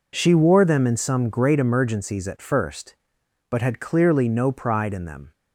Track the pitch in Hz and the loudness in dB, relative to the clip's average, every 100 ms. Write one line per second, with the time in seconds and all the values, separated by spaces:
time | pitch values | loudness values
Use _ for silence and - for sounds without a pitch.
0 | _ - 165 170 160 190 185 147 123 113 | _ -2 2 4 6 4 4 2 2 0
1 | - 131 120 113 131 151 123 120 127 107 | -2 -2 -2 0 2 2 2 0 -2 -4
2 | - 101 92 - - 135 80 - - _ | -6 -8 -8 -12 -4 -2 -2 -10 -20 _
3 | _ _ _ _ _ 120 127 117 - 165 | _ _ _ _ _ -4 -4 -6 -4 2
4 | 175 147 120 113 131 131 123 107 107 98 | 2 2 0 0 -2 -2 -4 -2 -2 -6
5 | 85 69 71 _ _ | -10 -14 -18 _ _